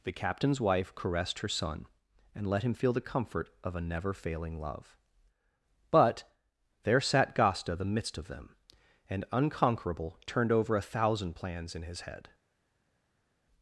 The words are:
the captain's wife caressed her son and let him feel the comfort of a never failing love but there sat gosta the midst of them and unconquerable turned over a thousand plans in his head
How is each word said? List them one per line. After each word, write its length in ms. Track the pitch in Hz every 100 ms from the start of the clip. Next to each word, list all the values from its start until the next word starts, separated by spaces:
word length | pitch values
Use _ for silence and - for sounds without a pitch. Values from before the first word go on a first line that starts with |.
the 80 | -
captain's 500 | - 95 - 139 135
wife 340 | 104 92 95
caressed 440 | - 98 85 90 -
her 80 | 107
son 400 | - 85 78 - _ _ _ _
and 140 | - 101
let 160 | 98
him 100 | 120
feel 200 | 110 127
the 80 | 123
comfort 540 | - 139 107 - - _
of 120 | 92
a 60 | 90
never 320 | 85 85 95
failing 460 | 98 85 80 82 80
love 380 | 76 - - _ _ _ _ _ _ _ _ _ _
but 320 | 160 120 - - _ _ _ _ _
there 180 | - 123
sat 340 | - 139 -
gosta 420 | - 107 92 - 87
the 80 |
midst 320 | 95 107 - -
of 120 | 82
them 280 | - - _ _ _ _ _ _
and 140 | 95 -
unconquerable 840 | 123 151 - 135 113 87 82 82 - -
turned 260 | - 117
over 240 | 113 110 107
a 60 |
thousand 520 | - 110 110 110 92
plans 420 | 82 95 85 85
in 80 | 85
his 180 | 82 87
head 280 | - - - _ _ _ _ _ _ _ _ _ _ _ _ _